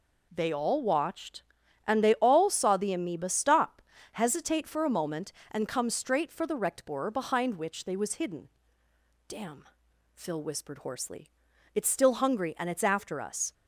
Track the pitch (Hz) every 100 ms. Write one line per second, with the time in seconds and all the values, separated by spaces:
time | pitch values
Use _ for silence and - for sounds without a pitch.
0 | _ _ _ 175 165 147 156 285 226 156
1 | 156 - - - _ _ _ _ - 220
2 | 214 226 233 294 392 - 226 190 202 180
3 | 175 170 185 - - 311 - _ _ -
4 | - - 233 330 - 311 - 302 311 202
5 | 151 156 196 - - 214 214 262 240 -
6 | - 262 330 - 330 294 185 - - 143
7 | 175 247 - 247 254 185 160 - - 190
8 | 208 - 320 151 - _ _ _ _ _
9 | _ _ _ - 190 143 - _ _ _
10 | _ - - 160 156 143 - 139 - 123
11 | - - 156 _ _ _ _ 208 - -
12 | 262 226 269 240 170 - 170 170 208 196
13 | - 147 104 - - _